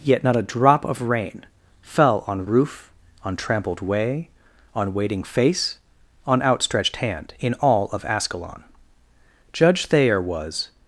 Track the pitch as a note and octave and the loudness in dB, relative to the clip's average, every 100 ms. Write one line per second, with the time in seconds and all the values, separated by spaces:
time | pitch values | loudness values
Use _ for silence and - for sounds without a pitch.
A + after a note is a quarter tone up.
0 | D3 B2 B2+ A#2+ G2 A#2 C3+ D3 - - | 2 2 4 0 -2 2 4 4 0 -6
1 | A#2+ A#2+ F#2 - - _ _ _ - - | -2 -2 -4 -12 -20 _ _ _ -6 4
2 | C#3+ G#2+ - G2 F#2 A#2 D3 - - _ | 4 4 -2 -6 2 2 2 -6 -20 _
3 | _ _ G2 F#2+ - A2 F#2+ F2 F#2 G2+ | _ _ -8 -8 -2 -2 -2 -6 -2 -2
4 | A2+ C#3+ E3 _ _ _ _ A#2 G2 G2 | -2 -4 -10 _ _ _ _ -4 -4 -2
5 | G2+ G2 - - C3 F#3 - - _ _ | -2 -4 -2 2 2 2 -6 -8 _ _
6 | _ _ - C3 C3+ A#2+ - A2+ F#2+ - | _ _ -2 0 2 0 0 -2 -4 -6
7 | A#2 D#2+ - - B2+ A#2 C#3+ A2 G2 G2+ | -6 -6 -12 -6 -4 0 2 2 0 -6
8 | - G#2+ - F2+ E2+ - - - _ _ | -4 -4 -4 -8 -12 -16 -20 -20 _ _
9 | _ _ _ _ _ - E3 F3+ - D#3 | _ _ _ _ _ 2 2 2 2 2
10 | C3 G2+ F2+ E2 D#2 - - _ | 4 2 -2 -6 -6 -8 -10 _